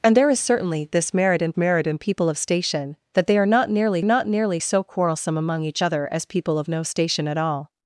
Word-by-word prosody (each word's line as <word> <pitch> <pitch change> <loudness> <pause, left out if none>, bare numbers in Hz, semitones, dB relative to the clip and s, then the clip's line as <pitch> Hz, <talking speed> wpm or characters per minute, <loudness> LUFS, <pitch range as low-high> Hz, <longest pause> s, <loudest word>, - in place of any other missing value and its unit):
And 225 +1 +6
there 280 +3 +6
is 260 - +2
certainly 170 -13 -1
this 170 +2 0
merit 185 -2 +2
in 165 0 -2
merit 175 -2 +2
in 155 0 -3
people 180 -1 -1
of 155 - -3
station, 155 -5 -2 0.2
that 185 -2 +3
they 210 - +4
are 200 -1 +3
not 235 +4 +4
nearly 210 -4 +1
not 230 +4 +3
nearly 210 -4 0
so 195 +4 0
quarrelsome 165 -4 -2
among 160 0 -3
each 155 +3 -3
other 155 -5 0
as 160 0 -3
people 165 -4 -2
of 150 - -7
no 165 -1 -3
station 165 -1 -1
at 150 +1 -4
all. 150 -2 -3
170 Hz, 235 wpm, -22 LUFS, 160-195 Hz, 0.2 s, And